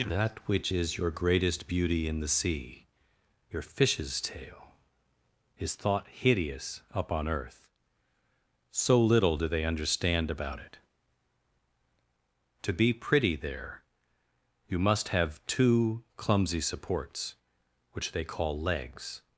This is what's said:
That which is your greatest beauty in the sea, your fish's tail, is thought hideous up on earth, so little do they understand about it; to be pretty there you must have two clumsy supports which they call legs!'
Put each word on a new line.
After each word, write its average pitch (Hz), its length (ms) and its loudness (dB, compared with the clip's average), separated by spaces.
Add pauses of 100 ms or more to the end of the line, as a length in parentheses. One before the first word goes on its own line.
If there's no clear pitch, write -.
That 92 440 0
which 98 260 0
is 87 260 0
your 87 140 0
greatest 87 560 2
beauty 87 400 0
in 78 140 -2
the 76 80 -4
sea, 71 580 -4 (640)
your 78 120 -6
fish's - 580 -2
tail, - 540 -14 (840)
is 95 160 -4
thought 101 320 0
hideous 85 760 -2 (120)
up 92 160 -2
on 78 160 0
earth, 69 400 -4 (1040)
so 123 300 4
little 107 360 6
do 80 120 0
they 80 160 0
understand 82 680 0
about 71 300 -6
it; - 160 -20 (1900)
to 98 100 -2
be 113 200 2
pretty 117 420 0
there 67 480 -10 (880)
you 90 100 -2
must 101 300 2
have 85 380 0
two 117 580 2 (120)
clumsy 95 440 2
supports - 720 -6 (560)
which - 220 -8
they 82 100 -2
call 78 340 -2
legs!' 76 640 -6 (160)